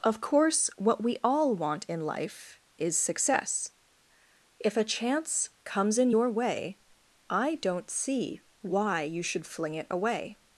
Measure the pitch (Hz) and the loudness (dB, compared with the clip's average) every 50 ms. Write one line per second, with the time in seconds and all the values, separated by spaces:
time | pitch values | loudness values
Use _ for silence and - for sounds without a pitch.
0 | - 226 220 220 - - 294 285 311 320 320 - - - - - 196 226 - - | 4 2 2 2 -2 4 4 6 6 6 4 2 0 0 -2 0 2 2 2 2
1 | 214 240 240 - - 240 269 302 311 277 220 170 160 151 151 180 - - 165 165 | 0 -2 -2 0 2 2 4 4 4 2 2 0 0 -2 -2 -2 -4 -6 -4 -4
2 | 156 151 - - 156 151 - - - - - - _ _ _ - 151 170 156 - | -2 -4 -4 -4 -6 -8 -8 -14 -18 -20 -20 -20 _ _ _ -4 -2 0 0 0
3 | - - 165 - - - 262 - - - - - - - _ _ _ _ _ _ | 0 0 0 0 2 2 2 2 2 -2 -4 -4 -6 -8 _ _ _ _ _ _
4 | _ _ _ _ _ _ _ _ _ _ _ _ - 214 202 233 214 220 - - | _ _ _ _ _ _ _ _ _ _ _ _ -2 0 0 0 -2 0 -2 -2
5 | 226 240 269 311 320 - - - - - _ _ _ - - 202 196 214 214 240 | -2 0 -2 -2 -2 -2 -2 -2 -2 -4 _ _ _ -4 -2 0 2 2 4 4
6 | 254 247 226 220 240 247 214 220 247 220 151 - - 160 196 _ _ _ - _ | 4 4 4 4 4 2 0 0 0 0 -2 -2 -4 -8 -10 _ _ _ -20 _
7 | _ _ _ _ _ _ 175 196 247 302 330 - - 190 180 175 - - - - | _ _ _ _ _ _ 0 0 2 0 -2 0 0 -2 -2 -2 -6 -6 -6 -4
8 | - - 277 247 175 - - - _ _ _ _ - 185 175 196 214 208 185 - | -2 -2 0 -2 -2 -4 -6 -12 _ _ _ _ -6 -2 0 0 2 2 0 0
9 | 147 151 165 170 175 - - 180 156 - - - 160 156 156 160 - - 180 175 | -2 -2 -2 -4 -4 -2 -4 -4 -6 -6 -6 -6 -4 -4 -4 -6 -6 -4 -2 0
10 | 196 233 226 160 - - 208 _ _ _ _ | 0 0 0 -2 -4 -8 -14 _ _ _ _